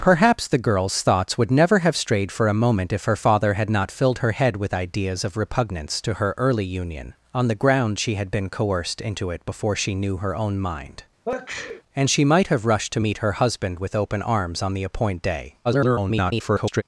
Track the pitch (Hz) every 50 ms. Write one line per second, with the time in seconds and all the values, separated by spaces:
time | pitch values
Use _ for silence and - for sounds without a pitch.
0 | - 185 185 156 214 233 233 - - - - 127 107 123 104 92 92 98 - -
1 | - 127 104 92 95 - - - 117 90 127 139 165 175 214 196 165 175 143 -
2 | - - 120 101 98 92 - - 117 107 101 107 117 120 117 95 92 87 110 95
3 | - - 107 - - 120 107 104 107 104 101 101 110 101 110 101 95 - - -
4 | 139 127 123 - - 113 104 - 139 127 92 101 104 95 - 92 92 87 - 107
5 | 95 95 92 90 - 82 - 110 104 - - 131 123 101 95 80 76 - - -
6 | - 120 98 - 107 98 - - 123 135 127 107 98 92 92 92 90 85 80 69
7 | 60 60 - _ _ _ - 127 123 120 110 98 - 139 135 135 123 107 104 -
8 | - - 107 98 101 92 - 104 98 92 - - 110 101 95 87 85 - - -
9 | - 113 98 - 98 90 85 80 _ - 92 - - 107 101 - - 110 98 95
10 | 101 98 95 87 101 98 87 - 110 104 101 98 95 90 82 73 67 - - -
11 | - _ _ _ _ 233 262 254 - - - - - - - - _ _ _ 135
12 | 139 135 - - 147 143 156 180 196 - 165 120 98 117 110 101 - - - 113
13 | 110 107 98 - - 107 95 - 123 120 - - - 92 90 85 95 92 - 107
14 | 101 - - 101 98 - 117 104 92 85 85 - - 95 95 98 95 92 - -
15 | 120 104 92 85 - 98 85 71 62 69 _ _ _ 123 120 139 135 127 123 113
16 | 101 95 113 107 95 87 117 110 - - 104 - - 107 - 110 -